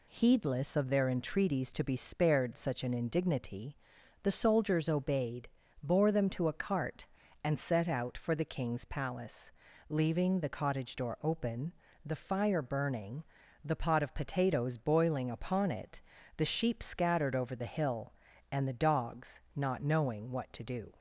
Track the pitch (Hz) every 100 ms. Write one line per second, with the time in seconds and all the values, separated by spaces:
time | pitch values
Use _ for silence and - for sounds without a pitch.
0 | _ - 233 254 147 127 143 151 131 139
1 | 131 127 - 196 190 135 131 - 139 131
2 | - - 170 143 123 - 139 127 127 123
3 | 120 165 180 139 - 98 120 - _ -
4 | - _ 196 - 226 220 208 175 156 151
5 | 143 139 120 120 - _ _ - 143 180
6 | 208 208 196 - 160 - - 190 135 -
7 | - _ - - 151 151 - 170 170 131
8 | 120 - - 156 160 - 120 120 - 143
9 | 131 123 117 - - - - - - 151
10 | 156 165 180 185 151 - 143 139 127 -
11 | 123 - 156 165 117 117 160 - - -
12 | 147 156 - 190 208 180 127 139 143 123
13 | 101 139 - - - - 143 160 170 156
14 | 143 - 139 175 185 151 123 123 - 160
15 | 165 147 127 117 - 190 202 98 - -
16 | - - - - 156 - 233 233 - -
17 | 170 170 143 127 123 120 117 - 147 117
18 | 107 - - - _ 143 135 123 156 147
19 | 117 117 - - - 143 139 127 147 160
20 | 139 104 117 127 - - 113 123 98 -